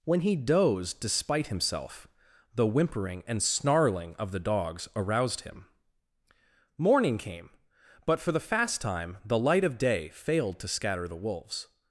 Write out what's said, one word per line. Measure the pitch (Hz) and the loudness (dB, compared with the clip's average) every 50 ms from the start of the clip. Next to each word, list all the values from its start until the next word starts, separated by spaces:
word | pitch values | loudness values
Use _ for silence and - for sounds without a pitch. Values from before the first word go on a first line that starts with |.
| _ | _
When | 156 170 180 | 2 2 2
he | 180 208 202 | 4 2 0
dozed | 151 120 113 156 185 196 147 101 90 90 87 - - | 0 2 2 4 4 6 4 4 2 -2 -6 -6 -6
despite | - 107 - - - - 147 156 147 | -4 -2 -2 -2 -2 -2 -2 -2 0
himself, | - 101 87 - - - 76 65 - - - - - _ _ _ _ _ _ _ _ _ | -2 -2 -2 -2 -2 -4 -6 -8 -10 -14 -18 -20 -20 _ _ _ _ _ _ _ _ _
the | 117 117 | 2 2
whimpering | 110 107 143 170 165 - 113 95 92 90 92 - | 4 4 2 2 2 0 -4 -4 -4 -6 -8 -6
and | - 117 104 | -4 -2 -2
snarling | - - - - - 143 143 160 160 123 95 87 85 85 78 | 0 0 -2 0 2 4 4 6 4 4 2 0 -6 -8 -8
of | - 110 95 | -8 -6 -4
the | 95 95 | -4 -4
dogs | 85 107 107 101 87 82 82 87 - - _ | -2 0 0 0 0 -2 -6 -8 -12 -8 _
aroused | 110 95 98 107 117 131 117 - - | -4 -2 0 0 0 0 0 -4 -6
him. | - - - - - _ _ _ _ _ _ _ _ _ _ _ _ _ _ _ _ _ _ _ _ _ _ | -10 -14 -16 -16 -20 _ _ _ _ _ _ _ _ _ _ _ _ _ _ _ _ _ _ _ _ _ _
Morning | - 156 190 269 285 - 151 113 | 0 4 6 6 6 6 2 0
came, | 104 - - 87 85 85 - _ _ _ _ _ _ _ - - - _ | -2 -4 -10 -12 -12 -16 -20 _ _ _ _ _ _ _ -20 -20 -6 _
but | - 160 160 | 0 0 2
for | - 175 | 2 0
the | 160 156 | 0 0
fast | - - 226 220 240 226 - - | -2 0 0 0 0 0 -2 -4
time | - 110 92 85 85 87 92 98 - | -4 -4 -4 -4 -6 -8 -10 -14 -2
the | 107 117 | 0 0
light | 113 117 139 170 190 190 | 2 4 4 4 4 2
of | 165 127 | 0 0
day | 107 131 127 110 90 78 78 | 0 0 2 2 0 -2 -8
failed | - - - - 156 165 131 98 90 - | -14 -8 -4 0 0 0 0 -2 -6 -6
to | - | -6
scatter | 95 - - - 104 95 90 87 | -6 -4 -2 -2 -2 -2 -2 -4
the | 85 85 | -6 -8
wolves. | 82 98 110 98 82 - - - - - _ _ _ _ _ | -6 -6 -6 -6 -6 -8 -10 -10 -10 -10 _ _ _ _ _